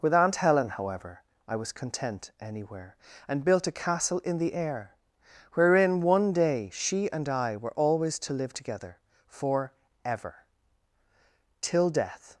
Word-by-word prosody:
With 155 +1 +2
aunt 180 +2 +6
Helen, 145 -8 +4
however, 95 -3 -8 0.3
I 110 - -4
was 110 0 -5
content 120 -4 -7
anywhere, 105 -2 -12 0.3
and 140 0 -3
built 185 0 +4
a - - -1
castle 175 +2 0
in 175 -2 -3
the 165 +1 -1
air, 145 -12 -5 0.6
wherein 180 +1 +6
one 190 +3 +4
day 145 - +1
she 195 - -1
and 150 -2 -4
I 125 -5 -1
were 115 +6 -8
always 160 +1 +2
to 145 - -5
live 135 -1 -5
together 100 -9 -10 0.3
for 135 -1 -3 0.3
ever! 115 -4 -7 1.2
Till 175 0 +2
death! 155 - -3
140 Hz, 145 wpm, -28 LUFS, 110-175 Hz, 1.2 s, aunt